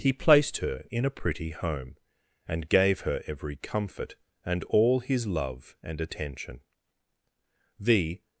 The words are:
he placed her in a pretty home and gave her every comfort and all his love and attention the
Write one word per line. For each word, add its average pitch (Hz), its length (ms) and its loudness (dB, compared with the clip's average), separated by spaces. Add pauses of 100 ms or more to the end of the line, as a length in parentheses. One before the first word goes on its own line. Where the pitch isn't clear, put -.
he 135 120 2
placed 147 520 4
her 67 240 -4
in 120 160 -2
a 139 100 -4
pretty 80 360 -2
home 69 440 -4 (520)
and 82 260 -2
gave 95 280 4
her 71 260 -4
every 73 280 -8
comfort 98 600 -6 (280)
and 90 200 -2
all 120 360 4
his 123 280 -2
love 67 560 -4
and 78 180 -6
attention 71 600 -8 (1160)
the 98 420 2 (180)